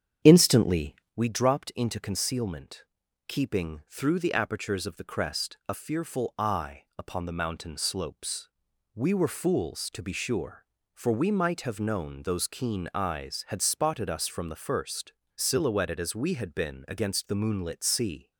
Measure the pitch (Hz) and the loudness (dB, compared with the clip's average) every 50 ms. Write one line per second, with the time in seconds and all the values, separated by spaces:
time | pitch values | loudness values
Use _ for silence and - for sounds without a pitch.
0 | _ _ _ _ _ 151 170 175 - - - 120 - - 90 82 73 73 - _ | _ _ _ _ _ 12 12 12 10 8 6 6 6 6 2 0 0 -4 -10 _
1 | _ _ _ - 117 117 104 - 120 127 135 156 - - - - 120 113 - 107 | _ _ _ -2 -2 -2 0 2 4 4 2 2 -4 -10 -4 -2 -2 -2 -2 -4
2 | - - 95 - - - 131 123 117 98 82 71 65 - - - - _ _ _ | -6 -4 -4 -2 -2 -2 -2 -2 -2 -4 -4 -8 -10 -14 -20 -20 -20 _ _ _
3 | _ _ _ _ _ - - 151 135 - - 95 85 80 78 76 - _ - - | _ _ _ _ _ -6 -2 -2 -2 0 0 -2 0 -2 -6 -10 -14 _ -10 -2
4 | 135 143 170 185 165 175 - 117 107 - 110 101 - - 101 92 87 101 - - | 0 0 2 2 0 0 0 0 0 0 -4 -6 -2 -2 -2 -2 -2 -6 -8 -8
5 | 92 - - - 92 76 - - - - - _ _ - 98 - - - 151 165 | -14 -8 -4 -2 -2 -2 -2 -4 -6 -6 -8 _ _ -8 -8 -8 -6 -6 -4 -4
6 | 165 - - 135 120 - _ - 107 107 101 87 76 71 71 - _ _ _ - | -4 -4 -4 -4 -4 -4 _ -2 0 0 0 0 -2 -6 -12 -18 _ _ _ -16
7 | - - - 92 87 85 85 85 85 82 82 80 - 85 76 73 - - - 95 | -14 -6 -6 -4 -4 -4 -2 -2 -2 -4 -4 -8 -10 -12 -8 -4 -4 -4 -2 -2
8 | 85 71 - _ - - - - - _ _ _ _ _ _ _ _ _ _ 104 | -4 -6 -8 _ -8 -8 -8 -8 -10 _ _ _ _ _ _ _ _ _ _ -2
9 | 120 175 202 190 170 123 - - - 180 185 131 87 69 - - - - - - | 0 0 2 2 2 0 -2 -2 0 2 2 2 0 -2 -6 -8 -10 -8 -8 -8
10 | 90 92 87 - - - 120 95 71 - - - _ _ _ _ _ _ _ - | -6 -6 -6 -4 -2 -2 -2 -2 -2 -6 -10 -18 _ _ _ _ _ _ _ -2
11 | - 123 113 110 156 202 214 196 175 175 175 - - 131 101 104 107 107 110 95 | 0 0 2 2 2 2 2 2 2 0 0 -2 -6 -6 -4 -2 -2 0 0 -2
12 | 78 71 69 69 71 92 90 87 - - - - 131 120 107 95 87 - - 98 | -2 -6 -10 -8 -2 -2 -2 -2 -2 -6 -4 -4 -4 -2 -2 -2 -4 -4 -4 -4
13 | 98 90 80 73 67 69 - - - - 110 92 - - - _ 151 156 156 - | -2 -2 -4 -6 -8 -8 -10 -10 -8 -8 -6 -2 0 -2 0 _ 0 0 0 -2
14 | 104 87 82 78 - - - - 85 82 78 - - - 135 92 - - - - | -4 -4 -2 -4 -4 -6 -4 -6 -6 -6 -8 -8 -4 -4 -4 -4 -4 -6 -10 -10
15 | - - _ _ _ _ _ - - - - 190 165 123 104 101 90 82 85 85 | -10 -12 _ _ _ _ _ -4 -2 0 0 2 2 2 2 0 0 0 -2 -4
16 | 85 80 - 107 131 180 190 123 107 85 - 90 82 73 67 65 67 - - 104 | -4 -6 -4 -4 -2 -2 -2 -2 -4 -6 -4 -4 -4 -4 -6 -12 -12 -12 -4 -4
17 | 110 98 95 - - - 104 101 107 110 107 98 87 82 - _ - - - - | -2 -2 -2 -4 -4 -2 -2 0 0 0 -2 -2 -4 -6 -6 _ -2 -2 0 0
18 | 120 101 76 - - _ _ | -2 -4 -4 -8 -14 _ _